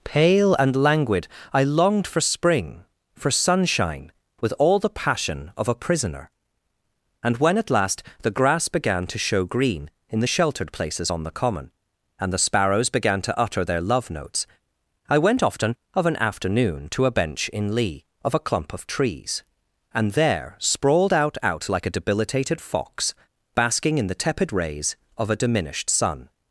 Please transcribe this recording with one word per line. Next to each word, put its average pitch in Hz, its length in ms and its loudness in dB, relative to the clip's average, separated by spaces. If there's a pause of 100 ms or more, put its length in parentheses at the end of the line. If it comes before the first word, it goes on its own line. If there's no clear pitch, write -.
Pale 185 520 4
and 135 200 2
languid 135 520 2 (260)
I 135 100 4
longed 175 440 2
for - 140 -2
spring, 127 640 0 (320)
for - 160 -2
sunshine, 87 800 0 (300)
with 113 160 0
all 180 220 6
the - 100 0
passion 82 680 -4
of 110 120 -2
a 120 80 0
prisoner, 104 560 -4 (920)
and 117 140 0
when 160 200 2
at 220 120 -4
last 101 320 2 (220)
the 113 80 0
grass 135 360 2
began 95 400 0
to - 120 -8
show 95 260 0
green 98 460 -2 (180)
in 110 100 -2
the 120 80 2
sheltered 127 460 0
places 82 400 -4
on 85 140 -2
the 78 80 -6
Common 90 400 -4 (480)
and 95 140 -2
the 92 60 -2
sparrows 101 500 2
began 101 320 0
to - 180 -4
utter 107 240 -2
their 85 180 -2
love 117 280 -2
notes, - 380 -8 (600)
I 147 120 4
went 220 240 2
often 113 320 0 (180)
of 175 140 2
an 160 100 0
afternoon 98 720 0
to - 160 0
a 127 60 2
bench 80 380 -2
in 104 260 -4
lee 104 280 -2 (200)
of 117 100 -6
a 156 60 0
clump - 340 -4
of 87 120 -12
trees - 580 -4 (500)
and 107 200 0
there 107 460 0
sprawled 175 540 2
out 151 280 0
out 87 280 -2
like 92 180 0
a 90 40 -2
debilitated 107 720 -2
fox, - 540 -4 (400)
basking 120 420 2
in 107 80 2
the 92 100 -2
tepid - 380 -2
rays 76 420 -4 (220)
of 107 140 -2
a 110 40 2
diminished 104 540 -2
sun. 73 400 0 (220)